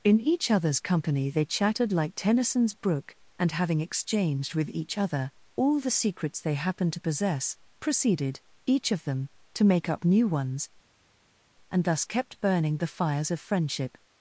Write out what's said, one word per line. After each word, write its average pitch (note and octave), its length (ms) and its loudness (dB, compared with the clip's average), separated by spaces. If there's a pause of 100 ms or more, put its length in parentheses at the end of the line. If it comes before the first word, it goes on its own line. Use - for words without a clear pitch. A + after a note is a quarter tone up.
In G#3 160 6
each D#4+ 300 0
other's E3 300 2
company C#3+ 500 0
they D3+ 160 0
chattered G#3+ 460 0
like E3+ 240 0
Tennyson's A#3 580 2
brook, - 420 -4 (220)
and F3 140 0
having D#3+ 300 0
exchanged D#3 720 -2
with D#3 140 0
each - 280 -6
other C#3+ 340 -2 (240)
all C#4+ 240 2
the C4 120 -2
secrets - 500 -2
they D3+ 140 0
happened E3+ 380 -2
to - 80 -10
possess, D#3 580 -2 (200)
proceeded, D3 640 0 (240)
each C4 260 0
of F#3 120 -2
them, C3+ 260 -2 (240)
to - 100 2
make F#3 260 4
up D#3+ 140 -4
new G3+ 240 4
ones, C#3 420 -4 (1000)
and F3+ 140 0
thus D#3+ 220 0
kept - 360 -6
burning E3 360 0
the D#3+ 160 -4
fires D3+ 380 -2
of E3+ 100 -4
friendship. D3+ 560 -4 (240)